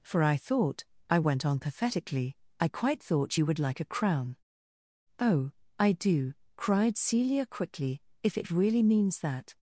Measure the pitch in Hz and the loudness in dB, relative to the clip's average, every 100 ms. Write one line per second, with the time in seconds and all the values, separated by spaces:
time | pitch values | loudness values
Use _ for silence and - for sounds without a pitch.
0 | - 175 151 143 - 262 160 - - - | -2 2 2 2 0 0 0 -2 -14 -20
1 | - 170 156 135 151 139 147 - 240 175 | 0 2 2 0 0 -2 -4 -4 -4 -4
2 | - 135 127 - - _ 170 - 262 302 | -4 -4 -4 -8 -20 _ -2 0 -4 -4
3 | - 147 139 - 156 156 139 131 156 - | -2 -2 0 -2 -2 0 -4 -4 -8 -4
4 | 208 147 123 127 _ _ _ _ _ _ | -2 -2 -4 -10 _ _ _ _ _ _
5 | _ - 240 156 135 _ - - 208 185 | _ -2 0 2 -2 _ -20 0 2 2
6 | 202 156 131 - - - - 196 226 220 | 2 2 0 -8 -20 -8 0 2 2 0
7 | - 233 254 277 254 - 175 - 135 135 | -2 0 2 0 -4 -6 -8 -4 -4 -4
8 | _ _ 220 - - 170 202 233 214 220 | _ _ -2 -2 -2 0 2 4 4 4
9 | 196 - 156 127 - - _ | 2 -2 -4 -6 -10 -20 _